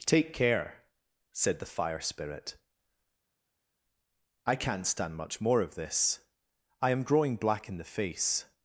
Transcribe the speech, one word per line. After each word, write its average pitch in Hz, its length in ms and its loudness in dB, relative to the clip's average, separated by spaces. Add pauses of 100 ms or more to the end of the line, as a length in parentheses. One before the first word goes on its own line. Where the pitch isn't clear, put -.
"Take 160 280 4
care!" 117 520 2 (460)
said 87 280 0
the - 120 -10
fire 82 300 -2
spirit. - 560 -8 (1900)
"I 127 100 4
can't 104 320 -2
stand 82 300 -2
much - 260 -8
more 117 180 4
of 87 140 -2
this. - 460 -2 (640)
I 127 80 4
am 127 100 2
growing 143 340 2
black 107 320 0
in 95 100 -8
the 82 140 -10
face." - 540 -2 (200)